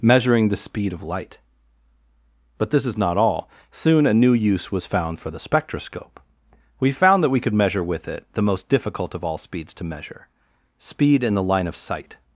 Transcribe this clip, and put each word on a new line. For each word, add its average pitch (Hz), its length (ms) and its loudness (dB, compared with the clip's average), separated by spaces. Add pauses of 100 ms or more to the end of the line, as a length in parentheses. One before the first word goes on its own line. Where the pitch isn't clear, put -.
Measuring 117 460 4
the 101 80 0
Speed 101 360 -4
of 85 100 -12
Light 85 340 -10 (1200)
But 107 140 -4
this 131 160 0
is 107 100 -4
not 90 200 0
all; 98 340 0 (180)
soon 156 380 2
a 107 80 4
new 123 180 6
use 104 380 0
was 95 160 -4
found 82 320 -2
for - 100 -10
the 78 80 -12
spectroscope. - 840 -6 (600)
We 135 120 0
found 185 320 4
that 143 60 0
we 131 100 0
could 113 140 -2
measure 98 300 2
with 85 240 -6
it - 260 -10
the - 80 -2
most 101 260 -2
difficult 101 460 -2
of 85 100 -8
all 80 140 -6
speeds - 380 -10
to - 80 -10
measure, - 440 -12 (520)
speed 143 440 2
in 107 120 0
the 98 80 2
line 92 240 0
of 80 80 -8
sight. - 420 -10 (180)